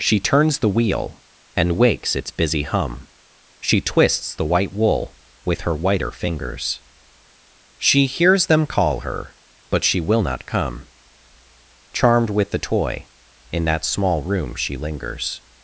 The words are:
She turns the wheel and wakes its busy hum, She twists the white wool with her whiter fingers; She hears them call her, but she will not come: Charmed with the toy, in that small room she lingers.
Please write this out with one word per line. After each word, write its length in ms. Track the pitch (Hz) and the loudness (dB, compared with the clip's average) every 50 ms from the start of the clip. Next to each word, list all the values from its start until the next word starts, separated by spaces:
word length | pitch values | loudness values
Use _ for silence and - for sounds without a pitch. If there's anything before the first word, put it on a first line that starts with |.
| - | 2
She 160 | - 113 101 | 2 0 0
turns 380 | - - - 143 151 160 147 | 2 2 2 4 4 2 0
the 180 | - - 107 95 | 2 0 2 2
wheel 460 | 113 117 107 73 57 55 52 - - _ _ _ _ _ _ _ | 2 2 2 0 -2 -4 -6 -8 -14 _ _ _ _ _ _ _
and 220 | 95 87 87 85 | 0 2 2 4
wakes 380 | 95 120 120 85 73 - - - | 4 4 4 4 0 -4 -4 -4
its 160 | 69 - - | -4 -6 -6
busy 320 | - - 85 76 80 76 69 | -2 -2 -2 0 0 -2 -2
hum, 440 | - - 98 80 65 60 64 - - _ _ _ _ _ _ _ _ _ _ | 0 -2 -2 -2 -2 -6 -10 -12 -18 _ _ _ _ _ _ _ _ _ _
She 220 | - - - 98 | -2 0 0 0
twists 520 | - - - 165 143 - - - - - - | 0 0 2 4 4 4 2 -2 -6 -10 -4
the 140 | - 85 | -4 0
white 260 | 78 87 90 101 78 - | 2 2 2 0 0 0
wool 420 | 104 113 104 80 60 - - - - _ _ _ _ _ | 0 2 2 2 2 -2 -6 -10 -20 _ _ _ _ _
with 200 | 90 85 - - | -2 -2 0 0
her 80 | 87 80 | -2 -2
whiter 340 | 76 82 92 101 92 - - | 0 0 0 0 0 -2 -4
fingers; 680 | - - - 87 85 73 69 60 57 - - - - - _ - _ _ _ _ _ _ _ _ _ _ _ _ _ _ _ _ _ | -6 -4 -4 -4 -2 -2 -4 -6 -8 -6 -8 -8 -8 -8 _ -20 _ _ _ _ _ _ _ _ _ _ _ _ _ _ _ _ _
She 300 | _ - - - 139 139 | _ 0 2 4 4 2
hears 400 | 131 - - 170 180 190 190 - | 2 2 2 4 4 4 2 4
them 200 | - 160 160 156 | 4 4 2 4
call 360 | - - - 90 78 67 58 | 0 0 2 2 2 0 -2
her, 340 | 60 65 53 50 50 - - _ _ _ _ _ _ _ | -4 -6 -6 -6 -8 -12 -16 _ _ _ _ _ _ _
but 140 | - 87 - | -2 0 0
she 160 | - - 92 | 0 -2 0
will 220 | 80 87 110 117 | 2 2 2 2
not 240 | 95 69 64 62 - | 2 0 -2 -6 -6
come: 420 | - - 101 80 65 60 62 64 - _ _ _ _ _ _ _ _ _ _ _ _ _ _ _ _ _ _ _ _ | -4 -2 -2 -2 -2 -4 -8 -14 -18 _ _ _ _ _ _ _ _ _ _ _ _ _ _ _ _ _ _ _ _
Charmed 380 | - - - 120 117 120 117 107 | -2 2 4 4 4 4 2 2
with 220 | 101 104 101 - | 0 0 0 0
the 60 | - | -2
toy, 520 | 95 - - 117 104 80 64 55 - - _ _ _ _ _ _ _ _ - | -4 -2 -2 -2 0 0 -2 -4 -6 -10 _ _ _ _ _ _ _ _ -6
in 140 | - 85 82 | -4 -2 0
that 180 | 80 80 78 - | 2 0 0 -2
small 380 | - - 101 98 95 85 76 | -4 -2 0 0 2 0 0
room 340 | 67 85 101 92 76 60 55 | 0 -2 -2 -2 -2 -4 -6
she 220 | - - - 71 | -6 -6 -6 -6
lingers. 640 | 65 73 78 78 69 - 58 57 57 - - - - _ _ _ _ | -6 -4 -6 -6 -6 -6 -8 -8 -6 -8 -8 -8 -10 _ _ _ _